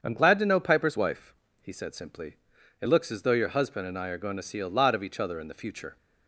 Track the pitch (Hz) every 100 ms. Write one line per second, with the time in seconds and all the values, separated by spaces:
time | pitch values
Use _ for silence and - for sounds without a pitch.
0 | 117 113 165 202 208 185 175 156 156 107
1 | 92 - - _ _ _ - 92 87 -
2 | 80 - 78 _ _ _ - _ 117 160
3 | - 107 127 120 107 135 131 104 92 92
4 | 92 87 101 98 90 107 92 107 135 107
5 | 95 - 98 85 78 - 85 - - -
6 | _ _